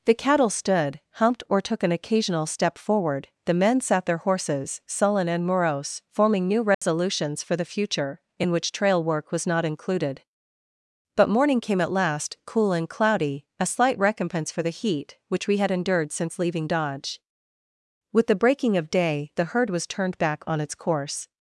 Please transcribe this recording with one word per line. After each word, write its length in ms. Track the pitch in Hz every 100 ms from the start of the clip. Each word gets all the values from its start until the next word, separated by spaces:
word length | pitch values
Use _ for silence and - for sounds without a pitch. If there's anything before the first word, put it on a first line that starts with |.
The 100 | -
cattle 340 | 233 269 294 233
stood 500 | - - 185 147 139 _
humped 280 | - 220 247 -
or 140 | 196
took 220 | - 220
an 80 | 180
occasional 560 | 170 - 220 214 170 156
step 320 | - 175 -
forward, 480 | - 214 165 139 - _
the 80 | -
men 280 | 175 202 262
sat 260 | - 185 180
their 120 | 165
horses, 600 | 202 185 - 143 135 - -
sullen 420 | - 202 208 170
and 160 | 170
morose, 560 | 175 185 170 139 147 - _
forming 380 | - 214 202 180
new 140 | 214
resolutions 840 | 208 196 180 165 185 - 151 151
for 140 | - 170
the 80 | 175
future, 560 | - 202 - 139 147 _ _
in 120 | 180
which 220 | 170 -
trail 320 | - 196 180
work 260 | 165 151 -
was 160 | 165 180
not 200 | 165 165
included. 560 | 151 - 185 147 135 _ _ _ _ _ _ _ _ _ -
But 120 | -
morning 320 | 208 294 254
came 220 | - 190
at 100 | 165
last, 460 | 190 175 147 - - -
cool 260 | 220 208
and 160 | 170 165
cloudy, 580 | - 220 208 147 139 _ _
a 60 | 180
slight 320 | - 254 226
recompense 520 | 196 220 175 170 151
for 120 | -
the 80 | 170
heat 480 | - 220 151 - - _
which 200 | 185 -
we 100 | 202
had 120 | 196
endured 440 | 185 175 180 151
since 240 | - 165 -
leaving 280 | 175 165 156
Dodge. 540 | 165 151 139 - - _ _ _ _ _ _ _ _ _
With 180 | 214 226
the 80 | 202
breaking 420 | 233 277 240 190
of 120 | 156
day, 420 | 185 170 147 151 -
the 100 | 170
herd 240 | 240 240
was 160 | 175 -
turned 320 | - 185 -
back 260 | 160 151 -
on 140 | 156
its 120 | 151
course. 540 | - - 156 143 - - _